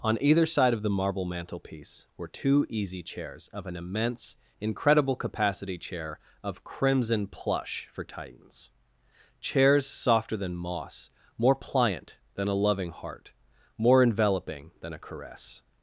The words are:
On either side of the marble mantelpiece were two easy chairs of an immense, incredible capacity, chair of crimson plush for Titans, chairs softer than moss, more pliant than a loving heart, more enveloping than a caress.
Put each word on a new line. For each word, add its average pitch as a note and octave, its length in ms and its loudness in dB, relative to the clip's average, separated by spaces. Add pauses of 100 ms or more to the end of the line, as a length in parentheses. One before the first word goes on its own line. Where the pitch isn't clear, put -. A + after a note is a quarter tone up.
On A2 160 2
either D#3 280 4
side B2+ 260 4
of A2 80 -2
the G#2+ 80 0
marble F#2+ 360 0
mantelpiece F2 800 -8 (100)
were E2+ 100 -8
two C#3 420 2
easy F#2+ 340 -4
chairs D2+ 500 -10
of F#2+ 140 -8
an F2+ 80 -6
immense, G#2+ 600 -4 (260)
incredible C3+ 560 2
capacity, G2+ 600 -2
chair D#2+ 420 -8 (220)
of G2 220 -6
crimson A#2 640 2
plush - 640 -4
for - 140 -8
Titans, - 640 -14 (720)
chairs C3+ 440 4
softer - 520 2
than F2+ 180 -2
moss, F2 540 -6 (280)
more B2+ 180 4
pliant A2+ 640 -2 (180)
than G2+ 120 0
a G2+ 60 2
loving G2 380 2
heart, - 420 -12 (440)
more B2 240 6
enveloping G2 760 2
than E2 140 -8
a D#2 60 -10
caress. - 600 -12 (220)